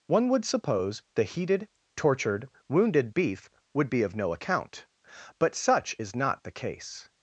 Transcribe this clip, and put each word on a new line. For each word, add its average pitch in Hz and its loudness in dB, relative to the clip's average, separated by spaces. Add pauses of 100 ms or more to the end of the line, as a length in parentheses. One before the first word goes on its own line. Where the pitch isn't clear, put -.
One 226 4
would 247 2
suppose 104 -2 (120)
the 117 4
heated, 185 -2 (280)
tortured, 123 0 (180)
wounded 147 2
beef 123 -2 (240)
would 139 2
be 123 2
of 95 0
no 98 -2
account, - -6 (540)
but 160 2
such - 0
is 104 -8
not 135 -2
the 92 -10
case. - -10 (140)